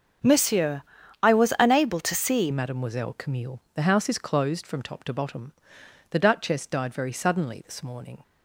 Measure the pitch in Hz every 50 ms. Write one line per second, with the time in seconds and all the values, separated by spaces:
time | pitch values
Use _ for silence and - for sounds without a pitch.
0 | _ _ _ _ - 240 294 285 - - 226 190 160 147 143 143 - _ - -
1 | - - - _ - 220 226 220 233 220 - - 240 240 254 285 311 240 185 165
2 | - - 175 - - - 262 247 190 147 139 139 127 127 135 127 127 117 110 123
3 | 117 113 113 - - 147 135 123 117 127 127 120 _ _ _ - 147 185 196 208
4 | - - 233 - - - - 147 135 139 160 175 - - - 139 123 - - -
5 | - - 123 139 139 139 - 139 117 143 _ _ _ _ - - - - - _
6 | _ _ - 160 175 208 233 - - - 156 139 - _ - 139 127 127 - -
7 | 131 131 120 - - 180 180 180 160 123 110 104 - - - - - 127 123 120
8 | - - 127 - - _ _ _